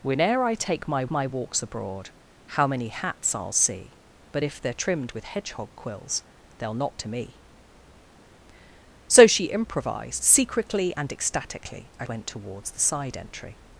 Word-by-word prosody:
"Whene'er 170 - +1
I 230 -2 0
take 175 -7 -4
my 135 -4 -2
my 145 -4 -2
walks 130 -2 -4
abroad, 95 -3 -11 0.4
How 145 -1 +1
many 125 -4 -5
hats - - -2
I'll - - -8
see; - - +2 0.4
But 145 0 -3
if 145 -1 -5
they're 125 -2 -5
trimmed 145 -9 -4
with 110 - -12
hedgehog - - -9
quills - - -6 0.3
They'll 110 -1 -7
not 140 +4 -5
to 110 - -9
me!" 120 +1 -9 1.7
So 240 - +13
she 220 - +3
improvised, 225 +2 -5
secretly 220 -8 +5
and 145 -2 -6
ecstatically, - - -6
as 120 - -10
went 115 -3 -10
towards 100 -4 -10
the - - -12
side 140 -5 +1
entry. - - -14
135 Hz, 150 wpm, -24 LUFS, 115-180 Hz, 1.7 s, So